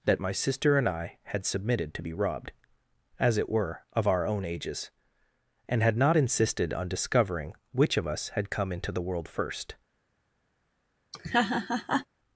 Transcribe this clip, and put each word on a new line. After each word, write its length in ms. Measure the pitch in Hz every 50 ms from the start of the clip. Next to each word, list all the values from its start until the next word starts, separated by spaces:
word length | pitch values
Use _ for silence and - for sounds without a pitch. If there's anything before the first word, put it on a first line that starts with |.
| _
that 140 | - 98 -
my 120 | 95 95
sister 460 | 98 - - 139 131 - - 147 143
and 100 | 143 127 101
I 280 | 85 82 85 87 - _ _
had 220 | - - 101 95
submitted 480 | - - 98 98 113 123 101 80 76 -
to 80 | -
be 120 | - 85 80
robbed, 380 | 90 101 92 76 65 - - - _ _ _ _ _ _ _ _ _ _ _ - -
as 180 | 123 123 110
it 120 | 107 - -
were, 320 | 110 110 98 80 82 - _ _ -
of 140 | 113 101
our 180 | 101 92 90 82
own 200 | 95 107 101 95
ages, 460 | 85 85 82 - 78 73 - - - _ _ _ _ _ _ _ _ _ _ _ _ _ _ _ -
and 140 | 123 113 110
had 140 | 117 107
not 200 | 113 131 147 170
insisted 580 | 165 135 117 - - 113 - - - 90 80 -
on 140 | - 92
discovering 680 | 90 92 - - - - 127 107 98 90 82 73 76 - _ _ _
which 260 | - 120 147 156 -
of 100 | 107 85
us 220 | 80 76 - - -
had 200 | - 110 101 -
come 220 | - - 98 95
into 200 | 90 87 - -
the 100 | 90 92
world 260 | 87 90 90 85 82
first? 480 | - - - 87 - - - - - - _ _ _ _ _ _ _ _ _ _ _ _ _ _ _ _ _ _ _ _ _ _ _ _ _ _ _ - - - - - 240 226 196 240 247 196 - 247 220 - - - 269 - _ _ _ _ _ _